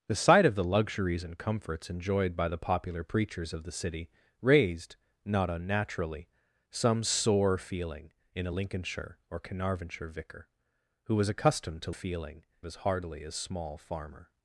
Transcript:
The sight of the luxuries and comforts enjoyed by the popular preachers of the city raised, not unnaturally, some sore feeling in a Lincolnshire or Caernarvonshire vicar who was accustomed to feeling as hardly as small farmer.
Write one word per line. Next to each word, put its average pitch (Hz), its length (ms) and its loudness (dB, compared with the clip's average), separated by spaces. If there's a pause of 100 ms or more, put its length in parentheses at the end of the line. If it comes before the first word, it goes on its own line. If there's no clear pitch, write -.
The 110 80 0
sight 180 300 8
of 117 100 6
the 98 80 2
luxuries 90 600 2
and 85 140 -10
comforts 107 520 -4
enjoyed 92 460 0
by 85 120 0
the 85 100 -2
popular 87 460 -2
preachers 92 500 -2
of 80 100 -8
the 78 80 -10
city 82 380 -6 (320)
raised, 107 540 4 (280)
not 98 260 2
unnaturally, 85 760 -2 (420)
some 113 340 2
sore 98 540 4
feeling 80 540 -8 (240)
in 90 120 -2
a 87 40 -2
Lincolnshire 90 680 -6 (100)
or 85 100 -6
Caernarvonshire 92 680 -4
vicar 78 400 -12 (580)
who 110 100 0
was 104 140 4
accustomed 85 520 0
to 90 100 -6
feeling 82 540 -6 (200)
as 82 120 -10
hardly 87 460 -2
as 78 120 -12
small 80 420 -6
farmer. 76 540 -10 (140)